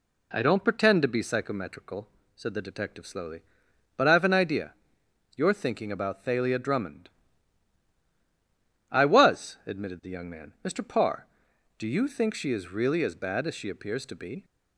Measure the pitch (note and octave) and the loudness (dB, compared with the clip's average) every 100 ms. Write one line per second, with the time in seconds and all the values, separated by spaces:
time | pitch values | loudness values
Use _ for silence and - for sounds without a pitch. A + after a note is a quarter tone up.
0 | _ _ _ G#2+ B2 F#3+ - A3+ A3 F#3+ | _ _ _ 0 2 4 2 4 4 6
1 | C#3 A2+ - A2+ - G2+ F#2 - - F#2+ | 4 0 -2 -4 -4 -8 -8 -12 -12 -12
2 | G#2 _ _ _ A#2 G2+ F#2+ F#2 G2+ - | -12 _ _ _ -8 -8 -10 -8 -8 -8
3 | - G2 E2 E2 _ _ _ _ _ - | -12 -10 -10 -12 _ _ _ _ _ 0
4 | C#3 E3+ F#3+ F#3+ E3+ C3 D2+ _ _ _ | 4 4 4 2 2 -2 -4 _ _ _
5 | _ _ _ - E3 G3+ C#3 G#2 G#2+ G2 | _ _ _ 0 0 0 -4 -6 -8 -4
6 | G2 F#2+ - B2 B2+ B2+ B2+ C#3 F2+ D2+ | -4 -4 -2 0 0 -2 0 -2 -2 -12
7 | - _ _ _ _ _ _ _ _ _ | -20 _ _ _ _ _ _ _ _ _
8 | _ _ _ _ _ _ _ _ _ B2+ | _ _ _ _ _ _ _ _ _ 2
9 | C#3+ A3 B3 F2+ - - - G2 G2+ F2+ | 6 8 8 4 -10 -14 -10 -8 -8 -8
10 | F#2 F2+ F2 E2 D2+ _ F#3 - G#3 A3+ | -10 -10 -10 -12 -16 _ -8 -6 -2 2
11 | B2+ - - _ _ _ _ _ A2 D#3+ | 2 0 -12 _ _ _ _ _ -4 0
12 | C#4 - A3 - D3 A2+ F2 G2 B2+ E3 | -2 0 -2 -2 -4 -4 -4 -2 0 0
13 | A#2+ E2 F#2 G#2 D3+ - G#2 E2+ G2+ B2 | -2 -4 -4 -2 -4 -6 -10 -8 -8 -8
14 | - F2+ F2+ D#3+ _ _ _ | -8 -12 -10 -12 _ _ _